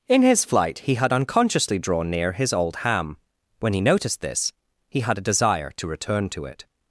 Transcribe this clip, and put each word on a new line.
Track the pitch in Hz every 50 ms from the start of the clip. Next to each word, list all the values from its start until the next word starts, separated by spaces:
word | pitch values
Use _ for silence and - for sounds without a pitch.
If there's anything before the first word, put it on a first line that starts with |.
| _
In | - 254 269
his | 254 254 247 - -
flight | - 123 104 85 82 - -
he | - - 131
had | 113 131 123 123
unconsciously | 127 139 - - 226 240 226 - 160 - - 104 92
drawn | - - 87 82 85 85
near | 87 85 85 90 92
his | 104 131 127 -
old | 90 87 85 82
ham. | - - 120 113 95 80 78 76 _ _ _ _ _ _ _ _ _
When | - 113 101
he | 95
noticed | 95 127 180 202 - 117 - -
this | - 71 64 - - - _ _ _ _ _ _ _ _
he | - 139
had | 117 117 110
a | 98
desire | 95 113 101 107 117 110 95 80 73 69 -
to | - -
return | 82 78 - - - 104 104 101 92
to | - 82 71
it. | 65 69 - - _ _ _ _ _